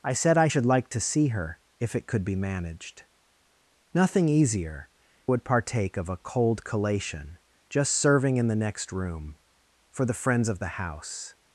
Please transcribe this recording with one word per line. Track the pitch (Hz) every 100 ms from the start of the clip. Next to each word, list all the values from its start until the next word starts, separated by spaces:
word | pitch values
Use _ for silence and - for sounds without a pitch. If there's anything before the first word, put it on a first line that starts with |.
I | 139
said | 131 165
I | 165
should | 160 151
like | 120 127 -
to | 117
see | - 151 147
her, | 110 80 - _ _
if | 113 120
it | -
could | 113
be | 92 95
managed. | 98 95 85 82 - - _ _ _ _ _ _ _ _ _
"Nothing | 170 185 202 160
easier, | 151 139 107 80 73 - _ _ _ -
would | 123
partake | - 123 - 123 95 -
of | 87
a | 92
cold | - 127 117 110
collation | - 110 104 101 - 80 73 85 _ _ _
just | 139 139
serving | - 151 143 135 127
in | 117
the |
next | 107 107 - -
room | 92 92 82 76 76 _ _ _ _ _
for | -
the | 123 113
friends | 131 120 113
of | 95
the | 92 -
house. | 87 76 - - - - _